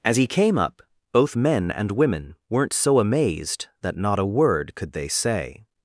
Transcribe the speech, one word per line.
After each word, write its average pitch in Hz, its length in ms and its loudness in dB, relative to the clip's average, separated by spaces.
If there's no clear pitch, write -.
As 117 140 2
he 127 120 4
came 202 300 2
up 85 240 -2
both 127 260 2
men 117 360 0
and 104 200 -4
women 95 440 -2
weren't 131 240 0
so 139 260 2
amazed 104 680 -2
that 90 140 -6
not 101 220 -2
a 98 80 0
word 98 480 0
could 78 180 -10
they 73 160 -6
say. 80 580 -4